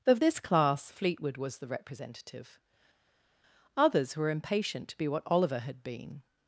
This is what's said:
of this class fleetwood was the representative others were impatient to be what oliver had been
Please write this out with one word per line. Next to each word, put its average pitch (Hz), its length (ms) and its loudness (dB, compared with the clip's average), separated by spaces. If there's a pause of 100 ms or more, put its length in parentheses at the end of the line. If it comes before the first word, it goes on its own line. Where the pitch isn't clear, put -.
of 254 120 6
this 320 220 4
class 147 500 2
fleetwood 160 500 -4
was 131 200 -6
the 135 100 -14
representative 123 920 -12 (1160)
others 226 400 2
were 156 120 0
impatient 202 600 -4
to - 80 -16
be 156 100 -2
what 147 200 -2
oliver 165 320 2
had 123 240 -10
been 127 400 -12 (240)